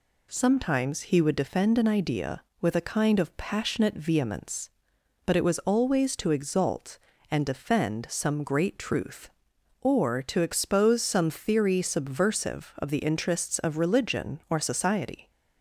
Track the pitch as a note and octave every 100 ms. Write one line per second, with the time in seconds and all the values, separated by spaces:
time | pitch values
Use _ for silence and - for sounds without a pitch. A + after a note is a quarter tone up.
0 | _ _ _ - B3+ C4+ - C3+ C3 D#3
1 | - F3+ D#3 C#3+ C3+ F#3 G#3 A3+ A3 G#3
2 | E3 A2 C#2+ - _ _ E3+ E3+ - G#3+
3 | A3 G#3 E3 - - G#3 A3 - G#3+ -
4 | D3+ D#3+ A2+ D#2+ - - - _ _ _
5 | _ _ - F3 F3 E3 - G#3+ B3+ C4+
6 | C4+ - F3 D3 C#3+ F#3+ D#3+ E2 - -
7 | _ _ _ D3+ C#3 C3 - A3+ A2+ A2
8 | B2 - D3+ D3 C#3+ C#3 F#3+ - - C3+
9 | - - - _ _ _ _ _ B3+ C#4
10 | C3+ B2 C3+ - E3+ - - G3 G#3+ A#3
11 | - G3 E3 - - A3 G3+ F#3 F3 E3
12 | C#3 C3+ G3 - - C#2 - - C#3+ D3
13 | D3+ D#3 - E3+ - - E3 D3+ E3+ A#3+
14 | A#3 G#2 - C#3 _ D#3+ - B2 F3+ G#3
15 | C3+ - _ _ _ _